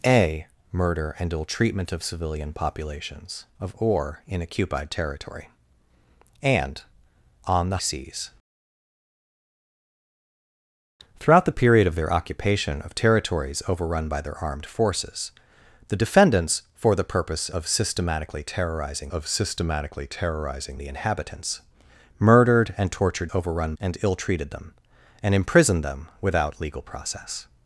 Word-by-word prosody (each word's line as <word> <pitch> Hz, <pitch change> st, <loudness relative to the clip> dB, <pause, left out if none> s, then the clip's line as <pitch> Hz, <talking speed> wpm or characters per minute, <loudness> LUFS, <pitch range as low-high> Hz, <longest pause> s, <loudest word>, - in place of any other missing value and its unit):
A, 95 Hz, -12 st, +5 dB, 0.2 s
MURDER 85 Hz, -4 st, -1 dB
AND 85 Hz, -1 st, -3 dB
ILL 80 Hz, -2 st, -4 dB
TREATMENT 100 Hz, -5 st, -1 dB
OF 85 Hz, -3 st, -5 dB
CIVILIAN 80 Hz, -3 st, -6 dB
POPULATIONS 75 Hz, -2 st, -7 dB
OF 100 Hz, -1 st, -8 dB
OR 80 Hz, -9 st, -1 dB
IN 90 Hz, -3 st, -4 dB
OCCUPIED 85 Hz, -, -4 dB
TERRITORY -, -, -7 dB, 0.9 s
AND 65 Hz, 0 st, +1 dB, 0.6 s
ON 90 Hz, -1 st, +2 dB
THE 95 Hz, -, -1 dB
SEAS -, -, -4 dB, 2.9 s
Throughout 175 Hz, +4 st, +8 dB
the 160 Hz, -, +1 dB
period 115 Hz, -7 st, +7 dB
of 85 Hz, -, 0 dB
their 80 Hz, -3 st, -2 dB
occupation 100 Hz, -8 st, -1 dB
of -, -, -16 dB
territories 90 Hz, -, +2 dB
overrun 85 Hz, -3 st, -2 dB
by 70 Hz, -1 st, -3 dB
their 75 Hz, -2 st, -10 dB
armed 75 Hz, -1 st, -6 dB
forces -, -, -1 dB, 0.6 s
the -, -, -2 dB
defendants, 115 Hz, -, +5 dB
for -, -, +4 dB
the -, -, -1 dB
purpose 80 Hz, 0 st, -2 dB
of -, -, -6 dB
systematically 80 Hz, -3 st, -1 dB
terrorizing 80 Hz, -5 st, -4 dB
of -, -, -7 dB
systematically 75 Hz, -3 st, -2 dB
terrorizing 75 Hz, -6 st, -5 dB
the 70 Hz, -, -11 dB
inhabitants, 70 Hz, -, -4 dB, 0.6 s
murdered 115 Hz, -1 st, +8 dB
and 100 Hz, -2 st, -1 dB
tortured 90 Hz, -3 st, -1 dB
overrun, 85 Hz, -3 st, -2 dB
and 90 Hz, -4 st, -3 dB
ill 95 Hz, -3 st, +2 dB
treated 85 Hz, -6 st, -3 dB
them, -, -, -14 dB, 0.5 s
and 100 Hz, -1 st, +2 dB
imprisoned 100 Hz, -, +6 dB
them 70 Hz, +2 st, -8 dB
without -, -, 0 dB
legal 75 Hz, -2 st, -7 dB
process. -, -, -8 dB
85 Hz, 125 wpm, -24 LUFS, 75-100 Hz, 2.9 s, Throughout